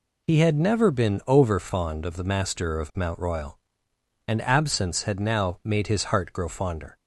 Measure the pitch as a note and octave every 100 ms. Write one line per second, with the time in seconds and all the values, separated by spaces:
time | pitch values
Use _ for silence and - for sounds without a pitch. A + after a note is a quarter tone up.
0 | _ _ - D#3 E3 D3 F3+ A3+ A3 B2
1 | A2+ G2 - C#3 B2 F#2 - G2 E2 D#2
2 | F2+ E2 F#2 G2 F#2+ - E2+ D#2+ D#2 -
3 | F2 F2 F2 E2 C#2+ - _ _ _ _
4 | _ _ - A2 B2+ C3+ D3+ - F#2 -
5 | - F#2+ G#2 A2+ F#2 F2+ A2 G#2+ G2+ G#2
6 | - G#2+ E2+ - E2+ - F#2 D#2+ D2 _